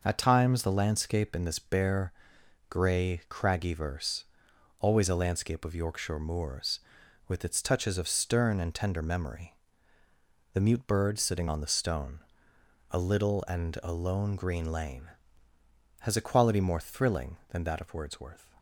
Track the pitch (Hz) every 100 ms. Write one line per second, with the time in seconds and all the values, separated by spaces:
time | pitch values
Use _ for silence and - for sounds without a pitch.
0 | 101 - 127 127 127 123 95 98 104 104
1 | - 107 107 85 87 - - 95 95 98
2 | 92 - - - - _ _ 90 92 90
3 | 92 87 - - 98 90 87 80 76 71
4 | - - - _ _ _ _ _ 104 110
5 | 92 87 90 87 - 80 80 85 82 -
6 | - 76 78 85 78 67 - - _ -
7 | - _ - 92 85 - - 131 110 90
8 | 85 - - 117 120 101 85 - 101 85
9 | 80 90 76 58 87 _ _ _ _ _
10 | _ _ _ _ _ 95 104 120 - 101
11 | 101 104 - 87 85 78 73 - - 80
12 | 67 69 _ _ _ _ _ _ _ 90
13 | 90 101 104 101 - 87 85 82 87 85
14 | 90 98 101 98 92 85 80 80 78 65
15 | 76 - _ - _ _ _ _ _ _
16 | - 107 - 127 117 104 92 82 - -
17 | 131 85 64 78 - 87 80 78 - 82
18 | 73 - 65 82 - -